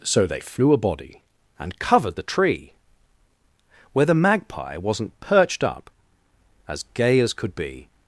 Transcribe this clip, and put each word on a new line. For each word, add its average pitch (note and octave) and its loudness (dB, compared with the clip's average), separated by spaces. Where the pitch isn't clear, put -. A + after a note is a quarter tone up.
So - 2
they D2 -8
flew C3+ 0
a C#3 4
body, E2+ -6
and F2 -10
covered A#2+ 2
the D#2+ -8
tree C#3+ -2
Where C#3 2
the E3 4
Magpie D#3+ 0
wasn't G#2 -6
perched - 2
up, - -6
as D2+ -8
gay B2 4
as A#2 2
could - -8
be. C2+ -10